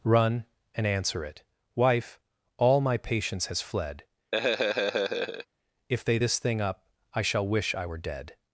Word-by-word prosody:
"Run 115 0 +4 0.3
and 110 -2 -1
answer 100 -2 0
it, - - -12 0.3
wife, 120 -1 +3 0.4
all 130 +3 +6
my 130 -3 +2
patience 105 -6 -2
has - - -1
fled, - - -5 1.8
If 125 -4 -1
they 115 -1 +3
this 120 -1 +3
thing 115 -4 0
up 95 -1 -4 0.3
I - - 0
shall 100 -1 +1
wish 105 0 +1
I 90 - -4
were 85 -2 -7
dead! 80 - -9
115 Hz, 150 wpm, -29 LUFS, 100-120 Hz, 1.8 s, all